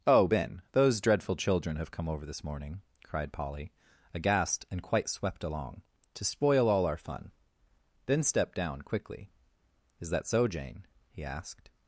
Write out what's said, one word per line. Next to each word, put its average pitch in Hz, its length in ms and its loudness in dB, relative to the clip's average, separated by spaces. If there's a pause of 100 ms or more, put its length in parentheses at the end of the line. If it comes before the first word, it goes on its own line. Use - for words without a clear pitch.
"Oh, 117 200 8
Ben, 90 360 0 (120)
those 131 280 4
dreadful 104 340 2
children 82 420 0
have 80 140 -6
come 85 160 -6
over 78 180 -4
this 73 180 -10
morning," 73 400 -8 (200)
cried 76 300 -6
Polly, 73 400 -8 (400)
aghast 90 580 0
and 87 100 -4
quite - 280 0
swept - 340 -6
along, 76 400 -6 (300)
"to - 100 -10
spoil 139 460 2
all 98 160 4
our 80 120 0
fun." - 340 -10 (720)
Then 147 180 0
stepped - 320 0
down 78 280 -4
quickly. - 480 -6 (680)
"Is 87 120 -8
that 82 160 -2
so, 120 200 2
Jane?" 80 400 -6 (240)
he 78 140 -10
asked. - 440 -10 (180)